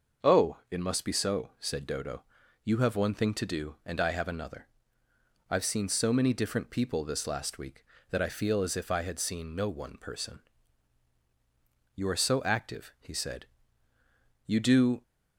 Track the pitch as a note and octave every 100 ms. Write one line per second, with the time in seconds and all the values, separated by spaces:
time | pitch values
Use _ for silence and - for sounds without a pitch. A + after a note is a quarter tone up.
0 | _ _ C3+ F3 E2 - _ F2+ F2+ F2+
1 | - - G2 G2 A#1 _ - D2 C#2+ C#2
2 | C2+ B1 _ _ _ _ - A2+ B2 G#2
3 | G#2 G2+ G#2+ G#2+ G2+ E2 D2+ - - E2+
4 | E2+ F2 F2 E2+ D2 - - _ _ _
5 | _ _ _ _ _ F#2+ - G#2+ G2 -
6 | A2+ B2 C3 A2+ G#2+ A#2+ - - B2 D#2+
7 | D2+ C#2+ - C#2+ D2 - C2+ - _ -
8 | _ F2+ E2+ - G#2+ G#2+ F2+ F2+ - F2
9 | F2 E2+ - F2 E2 E2 G#2 D2+ C2 -
10 | - - - - _ _ _ _ _ _
11 | _ _ _ _ _ _ _ _ _ -
12 | F#2+ F2+ - C3 F#2 A2+ - A2+ - _
13 | - - - C#2 - _ _ _ _ _
14 | _ _ _ _ - A2 A#2 C3 B2 A#2+
15 | _ _ _